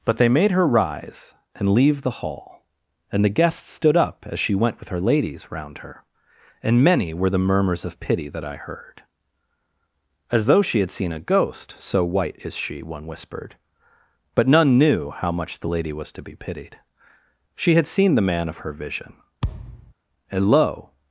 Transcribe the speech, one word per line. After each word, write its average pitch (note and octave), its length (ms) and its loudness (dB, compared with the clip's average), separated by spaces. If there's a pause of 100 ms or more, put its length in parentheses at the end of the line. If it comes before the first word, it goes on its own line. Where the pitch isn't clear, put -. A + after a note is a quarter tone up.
But A2+ 120 0
they A#2 120 4
made E3+ 220 4
her F3+ 160 2
rise F2 640 -2 (220)
and G2 180 2
leave C#3 280 4
the C3 160 -4
hall; - 480 -10 (460)
and G#2 120 2
the G#2 60 4
guests E3 400 0
stood D3+ 260 2
up A#2 320 0
as E2+ 120 -6
she - 160 0
went G#2+ 240 0
with - 100 -16
her F2 120 -4
ladies G2+ 500 -2
round D2+ 280 -10
her, - 240 -18 (600)
and A#2+ 200 4
many C3 300 2
were F#2 160 0
the F#2+ 80 2
murmurs F#2+ 480 2
of F2 140 -10
pity E2+ 300 -2
that D#2 140 -8
I D2 120 -8
heard. - 480 -16 (1300)
"As A2 160 2
though F#3 160 6
she - 160 0
had F#2+ 100 0
seen F2+ 220 -4
a D#2+ 80 -6
ghost, C#3+ 580 -2
so - 260 0
white F2 400 -2
is E2 120 -8
she," - 260 -8
one D#2+ 240 -10
whispered. - 520 -12 (760)
But A#2 140 2
none C#3 320 6
knew G2 320 2
how F2 200 -4
much E2+ 280 -6
the E2+ 80 -6
lady E2 260 -2
was D2+ 220 -8
to D2 80 -12
be - 140 -14
pitied. - 420 -12 (800)
She - 180 2
had D#3+ 140 4
seen G3 280 4
the G2+ 120 4
man E2+ 200 0
of D#2 100 -8
her D#2 140 -8
vision; D2 420 -10 (1200)
and, G2 180 2
lo! A2+ 400 2 (200)